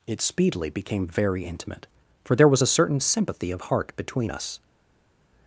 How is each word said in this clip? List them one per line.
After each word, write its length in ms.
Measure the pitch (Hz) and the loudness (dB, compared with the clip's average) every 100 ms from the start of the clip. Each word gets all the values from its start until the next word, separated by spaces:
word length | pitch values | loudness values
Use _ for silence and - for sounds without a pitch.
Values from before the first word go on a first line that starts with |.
| - | -6
It 120 | 110 | -4
speedily 520 | - - 185 90 80 | -2 2 0 2 -4
became 360 | 87 - 104 87 | -6 -4 -4 -2
very 380 | 85 101 92 | 0 0 0
intimate, 420 | 87 82 - - - _ _ _ | -6 -10 -10 -12 -16 _ _ _
for 120 | - | -2
there 120 | 123 151 | 6 6
was 160 | 135 | 6
a 40 | 127 | 4
certain 340 | - 170 143 | 4 2 2
sympathy 520 | - 226 190 - 87 | 0 0 -2 -4 -6
of 100 | 90 | -6
heart 320 | - 120 - - | -2 -2 -2 -8
between 360 | - 127 110 | -4 -2 -2
us. 300 | 67 - - _ _ _ _ _ _ _ _ | -4 -10 -12 _ _ _ _ _ _ _ _